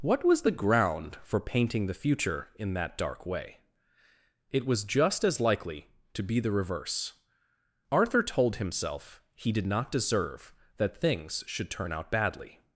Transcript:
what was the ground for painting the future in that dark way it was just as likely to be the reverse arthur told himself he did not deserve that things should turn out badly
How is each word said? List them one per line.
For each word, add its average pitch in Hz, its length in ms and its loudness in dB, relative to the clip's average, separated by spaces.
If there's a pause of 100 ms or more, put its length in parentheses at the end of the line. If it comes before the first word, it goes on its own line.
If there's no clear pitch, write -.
what 196 220 0
was 349 180 6
the - 80 2
ground 98 720 2
for - 180 0
painting 117 460 0
the 92 80 -2
future 101 600 -2
in 98 180 -4
that 87 240 -4
dark 76 300 -4
way 90 300 -6 (920)
it 135 160 0
was 120 180 0
just 147 400 2
as 185 160 2
likely 95 500 0 (260)
to 101 80 -2
be 113 160 0
the 110 100 0
reverse 92 720 -4 (720)
arthur 233 320 2
told 123 320 2
himself - 680 -6 (140)
he - 160 -2
did 107 160 0
not 107 240 -2
deserve 92 640 -2 (220)
that - 200 0
things 87 480 -2
should - 240 -6
turn 90 220 -6
out 80 180 -6
badly 98 520 -2 (140)